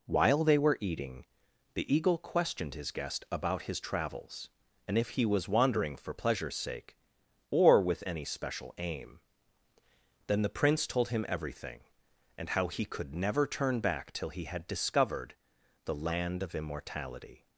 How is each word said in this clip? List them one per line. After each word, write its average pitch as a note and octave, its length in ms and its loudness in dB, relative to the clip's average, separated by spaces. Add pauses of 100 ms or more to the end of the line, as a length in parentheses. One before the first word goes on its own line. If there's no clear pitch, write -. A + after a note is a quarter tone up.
While A2+ 380 4
they D3+ 140 6
were C#3+ 240 2
eating, C#2 440 -6 (480)
the F2+ 200 0
eagle E3+ 240 2
questioned D#3+ 560 -4
his D2 180 -8
guest - 400 -6
about F2 320 -2
his F#2 160 -6
travels, - 720 -6 (380)
and G2+ 100 0
if A#2 140 0
he B2 140 2
was G2+ 220 2
wandering G#2+ 480 2
for - 180 -10
pleasure's F#2+ 440 -2
sake, - 400 -8 (520)
or D3 320 10
with F2 240 2
any E2 200 -4
special - 520 -8
aim. C#2+ 420 -6 (1080)
Then G#2 160 4
the G#2 60 2
prince D3+ 380 2
told A#2+ 220 0
him A2+ 180 0
everything, C#2+ 540 -6 (560)
and E2 140 -6
how F#2 160 2
he G#2 180 -2
could D2 300 -6
never G#2+ 320 2
turn C3 340 0
back E2+ 320 -2
till E2 160 -4
he E2+ 160 -6
had F2 220 -8
discovered F#2+ 680 0 (500)
the D#2+ 100 -2
Land F2 480 -2
of F2 120 -6
Immortality. D2 880 -8 (140)